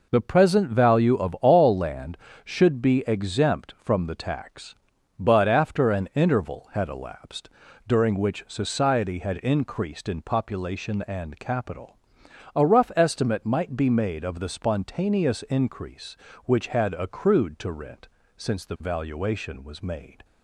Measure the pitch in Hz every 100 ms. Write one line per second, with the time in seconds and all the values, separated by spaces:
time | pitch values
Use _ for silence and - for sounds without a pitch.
0 | _ 120 - 180 190 202 165 113 120 113
1 | 117 127 95 - 123 175 143 95 82 67
2 | 69 - - - - - 180 131 131 131
3 | 120 107 98 95 151 80 - - - 101
4 | 85 82 - 73 - - - - _ _
5 | _ - 98 113 101 127 156 - 123 98
6 | 95 143 175 123 78 - _ 107 87 65
7 | 64 - - - - _ - - - 117
8 | 113 98 101 - - - 98 - 139 127
9 | 95 90 98 92 120 147 131 - 87 -
10 | - 82 - 113 - 98 90 95 - 104
11 | - 95 80 76 - 127 - - - _
12 | _ _ - - - 151 147 247 - -
13 | 165 - 117 110 110 131 180 127 135 117
14 | 104 80 90 87 92 - 117 104 92 -
15 | 196 202 156 110 - 135 127 - 76 -
16 | - - - - - 123 - 120 104 82
17 | 95 - 196 202 90 76 98 78 67 64
18 | - _ _ _ - 98 - - 90 82
19 | 80 76 101 110 - 69 69 76 90 78
20 | - _ - _